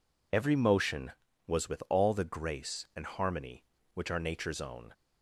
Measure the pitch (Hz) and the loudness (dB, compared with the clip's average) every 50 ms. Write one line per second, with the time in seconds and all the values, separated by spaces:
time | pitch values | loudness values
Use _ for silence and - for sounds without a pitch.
0 | _ _ _ _ _ _ - 107 123 147 151 139 120 107 101 95 - - - 73 | _ _ _ _ _ _ 0 2 4 4 2 4 6 6 6 6 6 0 -2 -4
1 | 65 67 - _ _ _ _ _ _ - 82 82 - - - - - _ - 95 | -8 -10 -14 _ _ _ _ _ _ 0 0 0 0 -2 -6 -8 -2 _ 4 4
2 | 101 104 107 101 90 80 - 82 78 80 76 67 65 - - - - _ _ 87 | 4 4 2 0 -2 -4 -4 -4 -4 -4 -4 -4 -8 -8 -10 -10 -12 _ _ -12
3 | 82 - - - 98 92 90 73 67 64 62 - _ _ _ _ _ _ _ 90 | -10 -10 -2 0 0 0 0 -2 -6 -8 -14 -16 _ _ _ _ _ _ _ -6
4 | 87 - 87 85 82 82 82 - - 85 78 - 76 65 62 60 58 55 - _ | -4 -2 -2 -2 0 -2 -4 -2 -4 -6 -4 -6 -6 -8 -10 -14 -16 -18 -20 _
5 | _ _ _ _ | _ _ _ _